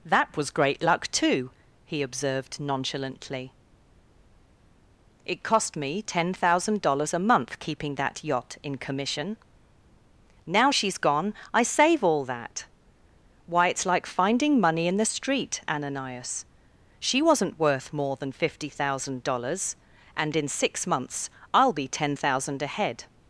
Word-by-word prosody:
"That 165 - +3
was 150 -3 -2
great 140 -2 +1
luck 170 +1 +2
too," 135 - +2 0.3
he 155 -5 -5
observed 135 0 -4
nonchalantly. 135 -1 -5 1.7
"It 180 - -5
cost 220 -4 +2
me 155 +7 -4
ten 180 -2 -1
thousand 180 +3 +2
dollars 150 +5 +1
a 170 - +1
month 235 +6 +3
keeping 150 -2 -6
that 140 +3 -3
yacht 125 -5 -3
in 140 -2 -6
commission. 140 - -4 1.1
Now 250 +7 +5
she's 210 -10 +2
gone 170 +9 +1 0.2
I 225 +2 +6
save 305 +6 +5
all 155 -5 +3
that. 125 -2 -8 0.8
Why 175 0 +4
it's - - 0
like 180 -1 +2
finding 245 +8 +3
money 165 -1 +3
in 180 - +1
the 220 +2 +2
street, 265 +3 -1
Ananias. 135 -4 -5 0.6
She 260 +2 +3
wasn't 285 - +3
worth 145 -3 +1
more 140 -3 -3
than 135 0 -7
fifty 150 0 -3
thousand 135 -3 -3
dollars, 125 +9 -2 0.4
and 155 0 -1
in 150 -2 +1
six - - 0
months - - -2 0.3
I'll 255 -2 +7
be 140 -3 -4
ten 145 +1 -1
thousand 140 +1 -1
ahead." 145 - -3
150 Hz, 140 wpm, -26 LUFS, 135-185 Hz, 1.7 s, I'll